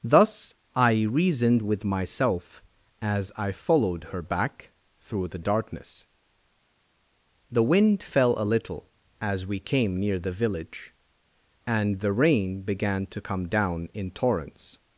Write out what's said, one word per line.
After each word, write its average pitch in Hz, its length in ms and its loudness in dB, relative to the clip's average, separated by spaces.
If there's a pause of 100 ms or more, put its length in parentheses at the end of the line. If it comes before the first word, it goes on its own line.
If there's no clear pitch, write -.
Thus 151 520 4 (200)
I 117 280 4
reasoned 120 580 2
with 104 240 -2
myself 98 760 -2 (380)
as 104 360 -2
I 101 140 -4
followed 98 540 -2
her 90 180 -8
back 92 480 -4 (280)
through 95 280 -6
the 85 120 -8
darkness. - 680 -4 (1400)
The 120 120 4
wind 196 380 4
fell 123 360 2
a 104 120 0
little 113 400 -2 (320)
as 98 240 -2
we 98 140 -4
came 104 400 0
near 98 180 0
the 90 140 -4
village, 92 640 -6 (760)
and 104 320 0
the 101 120 0
rain 101 500 2
began 98 460 -2
to - 140 -10
come 92 260 -4
down 87 460 -2
in 95 180 -6
torrents. - 680 -4 (180)